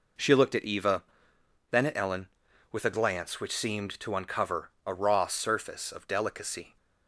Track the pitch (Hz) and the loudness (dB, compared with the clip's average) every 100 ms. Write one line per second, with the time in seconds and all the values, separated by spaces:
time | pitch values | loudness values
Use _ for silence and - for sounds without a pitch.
0 | _ - - 135 131 120 104 101 101 95 | _ -4 6 8 8 2 -2 0 2 0
1 | _ _ _ _ _ _ _ 120 139 - | _ _ _ _ _ _ _ 2 2 -2
2 | 95 92 95 _ _ _ _ 107 117 107 | -2 -4 -8 _ _ _ _ -2 -2 2
3 | 110 90 85 - 101 - 117 107 101 - | 0 0 -6 -8 -6 -4 -2 -4 -6 -8
4 | - 95 92 - 98 87 - _ 98 92 | -4 -4 -4 -2 -2 -2 -6 _ -8 0
5 | 104 101 87 - - 110 - 76 - - | 4 4 2 -2 -2 -2 -4 -10 -10 -12
6 | - 101 107 - 104 - - _ _ _ | -4 -2 -2 -4 -10 -10 -12 _ _ _